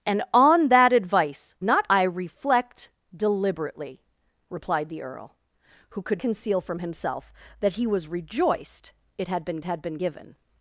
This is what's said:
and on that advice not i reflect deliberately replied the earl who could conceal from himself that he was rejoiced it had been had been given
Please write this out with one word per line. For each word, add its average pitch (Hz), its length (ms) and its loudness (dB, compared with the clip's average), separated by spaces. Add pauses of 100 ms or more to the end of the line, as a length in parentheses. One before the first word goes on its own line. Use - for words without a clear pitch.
and 202 180 0 (100)
on 294 360 6
that 247 240 8
advice 180 680 0
not 277 260 0
i 196 140 4
reflect 185 840 -2 (260)
deliberately 160 840 -2 (480)
replied 156 420 -4
the 156 120 -10
earl 127 340 -12 (540)
who 190 140 -10
could 185 180 -4
conceal 208 440 -2
from 175 180 -8
himself 160 520 -8 (280)
that 196 140 0
he 233 120 -4
was 190 220 -2
rejoiced 175 840 -4 (260)
it 180 100 -6
had 175 160 -4
been 160 200 -6
had 170 160 -6
been 156 160 -8
given 151 420 -8 (240)